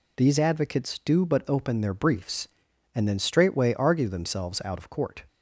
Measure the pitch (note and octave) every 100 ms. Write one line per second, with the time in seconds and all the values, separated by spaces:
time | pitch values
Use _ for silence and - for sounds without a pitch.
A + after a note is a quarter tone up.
0 | _ - B2+ C#3+ D#3 D#3 D3 C3+ - -
1 | - E3 F3+ C#3 - C#3 B2+ A#2 G#2 G2
2 | D#3+ G#2+ - - - _ _ _ _ A#2+
3 | G#2 G2 - - F#3 - A#2+ - C#3 E3
4 | A2+ F#2 E2 G2 F2 - G2 F2 - -
5 | C3 - - _